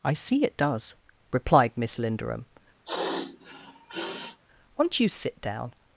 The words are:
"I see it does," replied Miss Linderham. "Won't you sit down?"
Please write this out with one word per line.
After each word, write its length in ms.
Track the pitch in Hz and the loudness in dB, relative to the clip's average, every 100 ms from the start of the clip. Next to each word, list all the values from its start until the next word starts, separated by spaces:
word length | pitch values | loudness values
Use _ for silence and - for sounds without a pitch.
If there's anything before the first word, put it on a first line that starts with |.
"I 100 | 143 | 0
see 300 | 156 - 269 | 2 4 2
it 140 | 294 - | 0 -2
does," 380 | 147 131 - - _ _ _ | -2 0 -2 -2 _ _ _
replied 400 | 127 - 151 120 | -4 4 4 4
Miss 220 | - 117 - | -2 2 2
Linderham. 480 | 113 110 113 113 120 - _ _ - - - - - - - - - - _ - - - - - _ _ _ - | 2 -4 -6 -10 -12 -20 _ _ -8 -6 -4 -6 -8 -12 -20 -18 -20 -20 _ -8 -8 -8 -10 -14 _ _ _ -2
"Won't 220 | 339 - | -2 2
you 100 | 220 | 4
sit 340 | - 127 - | 4 2 -4
down?" 300 | 107 107 120 _ _ | -8 -6 -10 _ _